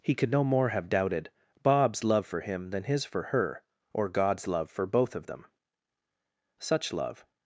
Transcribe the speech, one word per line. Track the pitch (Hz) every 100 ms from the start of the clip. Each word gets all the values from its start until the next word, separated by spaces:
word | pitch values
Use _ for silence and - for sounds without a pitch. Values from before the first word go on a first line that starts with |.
He | -
could | 139 123
no | 139
more | 139 131 127
have | 104 87
doubted | 101 95 85 - _ _ _
"Bob's" | 139 143 131 104
love | 110 107
for | 98 87
him | 104 92 92
than | 98
his | 98 143
for | - 92
her, | - 131 87 - _ _ _
or | - 101
God's | 95 98 95 -
love | 85 80
for | -
both | 95 120 123
of | 85 76
them. | 65 - _ _ _ _ _ _ _ _ _ _ _
Such | - 160 -
love | 82 64 - _ _